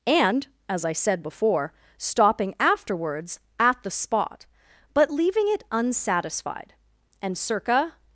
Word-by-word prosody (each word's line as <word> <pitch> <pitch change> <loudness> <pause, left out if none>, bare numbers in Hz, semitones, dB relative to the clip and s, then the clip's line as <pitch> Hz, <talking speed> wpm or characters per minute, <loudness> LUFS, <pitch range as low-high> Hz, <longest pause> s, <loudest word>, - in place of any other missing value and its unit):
and, 275 -1 +4 0.2
as 185 -4 -3
I 165 - -1
said 185 +2 0
before, 160 -2 -1 0.2
stopping 205 -3 +2
afterwards 175 - 0 0.2
at 245 +2 +4
the 195 - -6
spot, 215 +3 -2 0.5
but 300 +1 +5
leaving 365 +8 +2
it 420 -1 0
unsatisfied, 225 -6 -2 0.5
and 190 -2 -4
circa... 245 - 0
220 Hz, 120 wpm, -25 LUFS, 185-275 Hz, 0.5 s, but